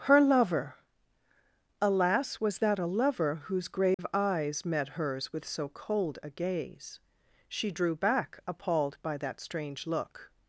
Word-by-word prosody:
Her 280 +1 +10
lover! 215 - +4 1.0
Alas, 200 +6 +3
was 210 -4 +1
that 210 -2 +2
a 175 - -1
lover 190 - +2
whose 185 +2 -3
grave 190 -1 +1
eyes 180 -6 0
met 150 -4 -2
hers 140 -3 -3
with 155 0 -5
so 150 -3 -4
cold 185 +1 -3
a 150 - -8
gaze? 175 +3 -5 0.5
She 215 - -2
drew 170 -2 0
back, 205 +11 +1
appalled 165 -5 -1
by 155 -2 -3
that 135 -2 -6
strange 150 -4 -6
look. 160 -1 -5
175 Hz, 145 wpm, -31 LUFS, 150-200 Hz, 1.0 s, Her